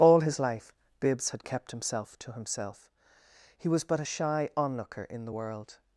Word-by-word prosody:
All 165 0 +13
his 155 -3 +1
life 120 -5 -1 0.3
Bibbs 135 -2 +3
had - - -9
kept 130 -1 -5
himself 115 -2 -3
to 125 - -11
himself 105 -4 -5 0.7
he 170 - -2
was 165 -2 +4
but 165 -1 +2
a 150 - -3
shy 150 0 +1
onlooker 135 -7 -1
in 115 -2 -9
the 115 - -7
world. 110 -1 -7
130 Hz, 180 wpm, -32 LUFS, 115-150 Hz, 0.7 s, All